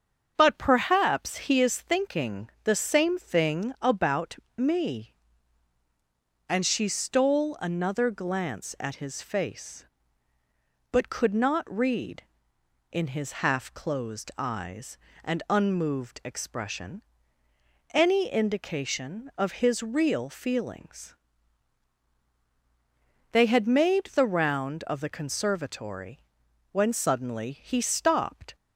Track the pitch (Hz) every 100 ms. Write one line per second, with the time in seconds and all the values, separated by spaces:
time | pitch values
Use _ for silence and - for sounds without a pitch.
0 | _ _ _ - 302 - - 247 - -
1 | 240 139 - - - 262 254 - - 359
2 | 392 175 120 98 107 _ - 208 - 302
3 | 330 359 - 170 156 156 226 - 254 208
4 | 156 143 170 - _ - 262 349 285 117
5 | 110 _ _ _ _ _ _ _ _ _
6 | _ _ _ _ - 185 180 - 208 -
7 | - 254 269 285 302 - 175 175 180 202
8 | 247 202 180 190 175 110 - - 139 -
9 | 143 - - 202 139 - - - _ _
10 | _ _ _ _ _ _ _ _ _ 247
11 | - - 226 214 262 311 - 190 254 226
12 | 104 - _ _ _ _ _ _ _ 170
13 | 156 143 139 - 160 131 - - - 139
14 | 117 107 - - 131 110 90 101 - -
15 | _ - - 165 - 208 196 185 160 139
16 | 123 - 127 - - 123 101 - 87 185
17 | _ _ _ _ _ _ _ _ _ 302
18 | 349 392 370 226 214 196 - 151 135 -
19 | 131 202 262 - 196 - 247 233 226 269
20 | 320 143 131 - 254 247 147 - - -
21 | - _ _ _ _ _ _ _ _ _
22 | _ _ _ _ _ _ _ _ _ _
23 | _ _ _ 233 233 247 214 262 339 392
24 | - - 247 180 156 139 135 156 - 147
25 | 147 - 143 - 208 190 147 - 107 95
26 | 95 - _ _ _ _ _ 190 214 233
27 | - 131 123 113 113 143 - 247 - -
28 | 320 320 - - - - _